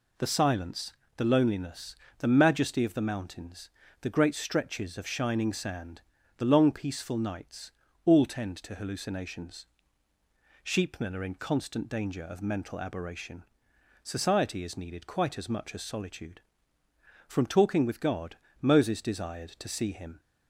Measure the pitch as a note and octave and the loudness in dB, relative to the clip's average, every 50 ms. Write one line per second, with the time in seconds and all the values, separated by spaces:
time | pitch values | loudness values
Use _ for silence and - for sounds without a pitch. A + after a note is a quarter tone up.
0 | _ _ _ _ B2 - - - D#3 C#3+ B2+ G2+ F2 F2 - - - - _ _ | _ _ _ _ -4 -2 2 4 4 4 4 2 -2 -6 -8 -8 -10 -12 _ _
1 | _ _ _ - A#2+ A#2 B2+ C3 B2+ A#2 G#2 F#2+ F2+ E2+ - - - - - - | _ _ _ 0 2 4 6 6 6 4 2 0 -4 -8 -10 -14 -16 -16 -16 -20
2 | - - _ _ - A#2+ B2 C#3 D3+ D#3+ D3+ C#3+ C#3+ - - C3+ A#2+ G#2+ - B2 | -20 -20 _ _ 2 6 8 8 8 8 6 4 0 0 2 0 0 0 0 -2
3 | G#2+ G#2+ G#2 G2 F#2 F2 - - E2+ F2 F2+ - - - _ _ _ - _ _ | -2 -2 -2 -4 -6 -10 -12 -14 -14 -14 -14 -18 -20 -20 _ _ _ -20 _ _
4 | - C3+ - D#3 D3+ D3 D3 - - - - D#3 A#2 - - - G#2 F2 - G2+ | -8 -2 2 4 4 4 2 -4 -10 -2 -2 -2 -2 -2 -8 -6 -6 -8 -8 -10
5 | - - - - B2+ A#2+ A#2 A2+ A2 A2 G2+ - - G#2+ F2+ F2 E2+ E2+ E2 - | -8 -8 -4 -2 -2 0 0 2 0 0 -2 -2 -6 -6 -8 -8 -10 -14 -16 -18
6 | _ _ _ _ _ _ _ - B2 A#2+ C#3 D3+ D#3 D3 C#3 - - C#3+ B2+ - | _ _ _ _ _ _ _ -2 4 6 8 8 8 6 4 2 -6 -6 -6 -6
7 | - - C3 A2+ A2+ G#2 F2+ E2+ - _ - - - - _ _ _ _ _ _ | -6 -4 -4 -2 -2 -4 -4 -8 -12 _ -18 -18 -18 -18 _ _ _ _ _ _
8 | _ E3+ E3 D#3 C3 - - C3+ A#2 G2 F2+ - - - G2+ F#2 G#2+ G2 G2 - | _ 8 8 8 8 4 0 -6 -6 -6 -8 -10 -10 -12 -10 -8 -6 -8 -8 -8
9 | - G#2+ G2 F#2 F#2 - - - E2+ E2+ - - - _ _ _ _ _ _ _ | -6 -8 -6 -6 -8 -8 -10 -12 -12 -12 -14 -20 -20 _ _ _ _ _ _ _
10 | _ _ _ _ _ _ _ _ _ _ _ _ _ - - F#3+ F3+ D#3+ - - | _ _ _ _ _ _ _ _ _ _ _ _ _ 0 2 2 2 0 -2 -6
11 | A#2+ F#2+ F#2 F#2 F#2+ F#2+ F#2 _ - - D#3 C3 - - - A#2 - - A#2+ A2+ | -6 -4 -4 -4 -4 -6 -6 _ -4 -2 -2 -2 -2 -4 -6 -6 -6 -4 -4 -4
12 | G#2 G2 F2+ F#2 E2 E2 F2+ F2 G#2 G2+ G#2 G2+ - - - F#2 F#2 F#2 - F#2+ | -4 -4 -6 -8 -10 -10 -8 -6 -4 -2 -2 -2 -4 -6 -8 -8 -8 -6 -6 -8
13 | F2 F2 F2 - - - F2 E2+ - _ _ _ _ _ _ _ _ _ _ _ | -8 -8 -10 -12 -12 -14 -14 -16 -18 _ _ _ _ _ _ _ _ _ _ _
14 | _ - - C3 - F#3 G3 G#3 C#3+ - - F#2+ F2 F2 - G2 F2+ E2+ F2 F2 | _ -8 -6 -2 0 2 2 2 2 0 -2 -6 -6 -6 -8 -8 -10 -8 -10 -12
15 | - - - F#3 F3+ C#3 - - F2+ - A#2 G#2 - - - F#2+ - - - A2 | -12 -8 -2 0 0 0 -2 -8 -4 -4 -4 -4 -4 -10 -12 -12 -10 -8 -8 -8
16 | G2 F2 - - E2 E2 F#2 - _ _ _ _ _ _ _ _ _ _ _ _ | -8 -8 -12 -14 -14 -14 -16 -20 _ _ _ _ _ _ _ _ _ _ _ _
17 | _ - - - _ _ - D3 B2+ - - F#3+ G3+ G3+ - E3+ C3 A#2 A2+ - | _ -20 -20 -20 _ _ 0 0 0 4 6 4 4 6 4 2 2 2 0 -2
18 | - D#3 A#2 E2 E2 E2+ - _ _ _ _ _ - C3 D3+ D3+ B2 A2+ A2 - | -2 -2 -2 -2 -6 -10 -14 _ _ _ _ _ 4 6 8 8 6 6 -2 -2
19 | - A#2+ G#2 F#2+ F#2 E2+ E2+ E2+ E2 E2 - _ - A2 - - A#2 G#2 F2+ F2+ | -4 -6 -4 -4 -6 -8 -8 -10 -12 -14 -14 _ -12 -10 -4 -4 -4 -4 -4 -8
20 | F2+ E2 E2 - _ _ _ _ _ | -12 -14 -14 -16 _ _ _ _ _